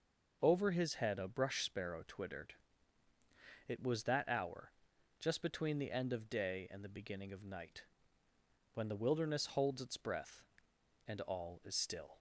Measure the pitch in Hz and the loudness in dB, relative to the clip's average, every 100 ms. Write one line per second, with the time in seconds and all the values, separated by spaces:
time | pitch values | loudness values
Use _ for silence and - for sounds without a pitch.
0 | _ _ _ _ 139 180 202 175 170 - | _ _ _ _ 6 6 4 2 0 0
1 | 113 98 95 120 131 - - - 87 82 | 0 0 -2 0 0 2 -2 -2 -2 -4
2 | - - 95 71 - - _ _ _ _ | -8 -6 -4 -6 -10 -18 _ _ _ _
3 | _ _ - - - - - 117 123 113 | _ _ -20 -20 -20 -16 -8 -2 0 2
4 | - 135 - 120 87 87 - _ _ _ | 4 2 2 0 -2 -6 -14 _ _ _
5 | _ _ 160 - 170 - 156 147 139 127 | _ _ 0 0 -2 0 0 0 0 0
6 | 127 117 110 117 95 92 92 98 101 104 | 0 0 0 2 2 2 -4 -8 -8 -8
7 | 104 98 98 95 98 95 85 - - _ | -6 -6 -6 -8 -6 -8 -8 -14 -18 _
8 | _ _ _ _ _ _ _ - 110 104 | _ _ _ _ _ _ _ -4 -2 2
9 | 113 156 160 147 - - 139 131 127 - | 4 4 4 2 2 4 2 2 -6 -4
10 | 113 87 - - - - _ _ _ _ | -2 -2 -4 -14 -20 -20 _ _ _ _
11 | - 101 - 92 85 87 101 - - 85 | -8 -6 -2 -2 -2 -8 -2 0 0 -2
12 | 73 - | -6 -14